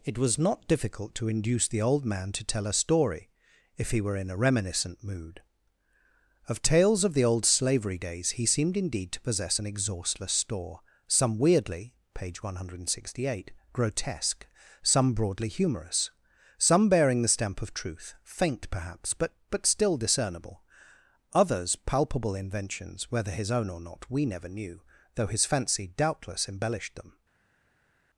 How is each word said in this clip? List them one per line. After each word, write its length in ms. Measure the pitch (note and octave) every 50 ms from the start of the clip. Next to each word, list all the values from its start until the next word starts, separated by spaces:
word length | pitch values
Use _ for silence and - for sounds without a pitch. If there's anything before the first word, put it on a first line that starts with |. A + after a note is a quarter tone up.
| _
It 140 | - G#2+
was 220 | A2+ C3+ B2 - -
not 280 | D#3+ G3 - - -
difficult 460 | - E3 - - G#2+ - - G2+ - -
to 140 | - A2+ A2+
induce 380 | A2 A2 G#2 A2+ B2 A#2 -
the 140 | - - G#2+
old 240 | G#2+ A#2+ C#3+ D3 C#3
man 260 | A2 G#2 F#2+ F#2 G2
to 120 | G2 - G#2
tell 220 | - - A2 G2+
a 80 | G#2 G2
story, 560 | - - - D#3+ E3 D3 A2 D#2+ - - _ _ _ _ _ _ _ _ _ _
if 140 | - A#2 -
he 100 | B2+ A2+
were 160 | G2 G2+ G2+
in 140 | G2 F#2+ F#2
a 60 | F#2
reminiscent 680 | F#2 A#2+ C3+ C3 A2+ F#2+ F#2 F2 - - F2+ F2 _ -
mood. 400 | F#2+ G2 F2 E2 D#2+ - - _ _ _ _ _ _ _ _ _ _ _ _ _ _ _ _ _ _ _ _ _
Of 160 | - A#2+ - -
tales 400 | - D#3 E3 F#3 G#3 A3+ F#3 G3+
of 100 | G3+ D3
the 100 | C#3 B2
old 220 | A#2 A#2 A#2 G#2
slavery 540 | - - - B2+ C3 C3+ B2+ G#2 G2+ F#2 F2
days 320 | F#2 F2 E2+ F2 F2+ -
he 160 | - - A#2
seemed 280 | - - - D3+ F3 F#3
indeed 360 | G3+ F#3+ D#3+ - G2+ F#2 F2+
to 100 | - -
possess 400 | - B2+ A2+ F2+ F#2 E2+ - -
an 60 | G#2
exhaustless 680 | G#2 G2+ G#2 F#2+ G#2 G2 E2+ E2+ - - - G2+ -
store, 500 | - - - - A2+ F#2+ F2 E2 E2+ - _ _ _ _ _
some 300 | _ - - C3+ A#2 A2
weirdly 580 | G#2+ C3 E3+ F3+ D3 G#2+ - E2+ E2+ G#2 B2 _ _ _ _ _
Page 260 | - F#2+ F2+ F2 - -
one 120 | G2+ F#2
hundred 340 | F2+ F#2+ F2 F2+ F2+ F2 -
sixty 320 | - G#2+ G2 - - -
eight 320 | B2 C3+ B2 F#2+ - - - - _ _
grotesque, 760 | - - A#2+ A2 - - - C#3+ G2 - - - - _ - _ _ - - - - _
some 320 | - - - C#3 C3 C3 A#2
broadly 340 | G#2+ A2 G2 G2 - A2+
humorous; 600 | G#2+ - - F#3+ F3 A#2+ E2+ D#2 - - - - - _ _ _ _ _ _ _ _ _
some 320 | _ - - E3 F#3 A3 G#3
bearing 320 | F#3 E3+ D3+ C3+ B2 B2
the 80 | A#2 A2+
stamp 320 | - - A2+ G2+ F#2 -
of 120 | A2 - -
truth, 420 | - - F#2 D#2+ - - - - - _
faint, 460 | - - - F#3 E3 B2+ - - -
perhaps, 440 | - F#2+ E2+ F#2 F2 - - - -
but 180 | - E3 - _ _ _ _
but 160 | - - -
still 300 | - - - G#3+ G3+ E3+
discernible; 640 | B2 A2+ - - - A#2+ G2 E2+ E2 E2+ F#2 F#2+ - _ _ _ - - - - _ _ _ _ _ _ _ -
others 420 | E3 G3+ E3 B2 F2+ F2 F2+ -
palpable 600 | - _ - - C3 D#3 - - C3 A#2 G#2+ G2
inventions, 720 | F#2+ G2 F#2+ F#2+ G#2 G2 F#2+ - - F#2+ F2+ F2+ F#2 - -
whether 200 | A#2+ A#2 G#2 G2+
his 200 | F#2+ A2+ G#2 G2
own 180 | A#2+ B2 A2 F#2+
or 100 | F2+ E2+
not 300 | E2+ E2+ E2+ - - -
we 160 | A#2+ C#3 D3+
never 240 | B2 F#2 F2 F2 F2
knew, 320 | F#2 G#2+ G#2+ F2+ E2+ - _ - _ _ _ _ _
though 120 | - A2+
his 180 | G2 A#2 G#2+ -
fancy 420 | - D3+ C#3 A#2+ - - - G2+
doubtless 640 | F2+ F2+ - D3 D#3+ D#3 _ - - - - - -
embellished 460 | G2 G2 A2+ A2+ A#2 F#2+ - - _
them. 240 | - - - _ _ _ _ _ _ _ _ _ _ _ _ _ _ _ _ _ _ _ _ _